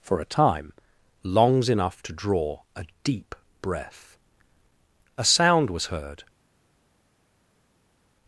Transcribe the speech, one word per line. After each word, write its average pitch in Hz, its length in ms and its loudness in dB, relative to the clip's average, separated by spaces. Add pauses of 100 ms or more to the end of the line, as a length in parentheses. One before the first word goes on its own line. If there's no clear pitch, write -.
For 92 180 -2
a 78 60 -6
time 95 480 0 (500)
longs 117 460 4
enough 95 360 -2
to - 80 -12
draw 80 480 -4 (160)
a 90 80 -12 (200)
deep - 300 -4 (280)
breath, - 540 -10 (1000)
a 123 80 -6
sound 170 460 4
was 85 160 -4
heard. 73 380 -10 (2000)